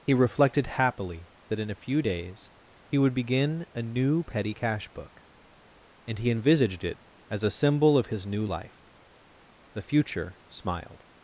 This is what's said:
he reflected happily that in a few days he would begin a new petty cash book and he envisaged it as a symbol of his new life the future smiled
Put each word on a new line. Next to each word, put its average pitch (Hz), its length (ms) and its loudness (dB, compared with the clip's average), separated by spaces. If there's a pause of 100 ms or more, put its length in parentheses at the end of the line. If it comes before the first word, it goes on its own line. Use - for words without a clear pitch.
he 139 120 0
reflected 127 540 2
happily 92 680 -4 (120)
that 107 120 -2
in 107 100 -4
a 101 60 -6
few 143 260 -2
days 92 500 -4 (380)
he 143 100 -2
would 135 160 4
begin 135 520 0 (100)
a 120 60 -2
new 131 420 0
petty 104 300 -4
cash 110 380 -4
book - 360 -16 (800)
and 113 120 -6
he 120 120 2
envisaged 113 520 4
it 90 200 -6 (260)
as 104 140 -2
a 104 80 2
symbol 147 460 4
of 120 100 2
his 98 200 -6
new 104 180 -2
life 87 420 -6 (880)
the 104 80 -8
future 92 680 -2
smiled - 580 -8 (180)